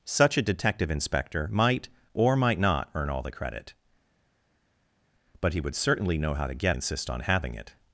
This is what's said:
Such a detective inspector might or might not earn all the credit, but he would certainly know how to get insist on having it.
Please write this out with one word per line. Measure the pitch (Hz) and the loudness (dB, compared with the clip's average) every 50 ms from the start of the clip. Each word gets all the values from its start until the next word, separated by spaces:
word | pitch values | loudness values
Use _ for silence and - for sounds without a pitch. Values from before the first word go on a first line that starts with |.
| _ | _
Such | - - - 143 151 - | -4 4 4 4 6 4
a | 151 | 2
detective | 113 104 95 - - 107 - - 90 78 | 0 0 -2 0 0 -2 0 0 -2 -2
inspector | 78 73 - - - 69 - - - 80 76 95 | 0 -2 -2 0 -2 -2 -2 -2 -4 -4 -4 -2
might | 107 104 113 123 127 - - - - _ _ _ _ | 0 2 2 2 2 0 -4 -12 -20 _ _ _ _
or | 110 113 127 131 | 2 4 4 4
might | 135 127 120 110 85 | 4 4 2 2 4
not | 98 98 82 67 - - - | 2 2 2 2 -2 -4 -6
earn | 80 73 71 | -4 -4 -2
all | 69 65 | -4 -4
the | 64 65 | -6 -8
credit, | - - - 62 55 55 - - - _ _ _ _ _ _ _ _ _ _ _ _ _ _ _ _ _ _ _ _ _ _ _ _ _ _ _ _ _ _ _ _ - | -8 -8 -8 -8 -8 -10 -14 -14 -20 _ _ _ _ _ _ _ _ _ _ _ _ _ _ _ _ _ _ _ _ _ _ _ _ _ _ _ _ _ _ _ _ 0
but | - 87 80 | 0 0 0
he | 90 | 0
would | 69 71 71 | -2 -2 -4
certainly | - - 139 143 - 104 90 85 | -2 0 0 0 2 2 0 0
know | 76 76 78 71 | 0 0 0 0
how | 71 71 | -2 -4
to | 67 67 | -4 -4
get | 64 95 92 | -2 0 0
insist | 76 64 - - 76 - - - | 0 0 -2 -6 -6 -6 -6 -6
on | 62 62 | -6 -6
having | - - 92 92 76 64 58 | 0 0 0 0 0 -4 -8
it. | 53 - - - _ _ _ | -10 -12 -16 -20 _ _ _